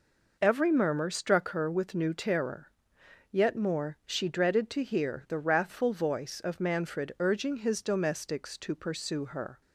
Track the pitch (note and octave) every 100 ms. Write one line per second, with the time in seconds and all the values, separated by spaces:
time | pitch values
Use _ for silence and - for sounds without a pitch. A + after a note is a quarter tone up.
0 | _ _ _ _ G3 A#3+ E4+ D4 F3+ D3+
1 | E3 - - F#3 - E3+ D#3 F3 F#3 F3+
2 | D#3+ D#3+ A3+ E3+ B2+ - - _ _ _
3 | - - _ F#3+ A3 A3+ G3+ D#3+ D3 D#3
4 | - - F#3 F3 F3+ G#3 A3+ C#4+ B3+ F#3+
5 | C#3 B2 - D#3+ D#3 D#3+ F#3+ - B3 F3+
6 | D#3+ B2+ D3 - F3 E3+ F3+ E3+ E3+ -
7 | C#3 - F3+ G#3 C#4 C4+ A3 G#3+ - G3
8 | E3 D3+ - D3 - - - D#3 F3 D#3+
9 | - D3+ C#3 D3 A#2+ C3 _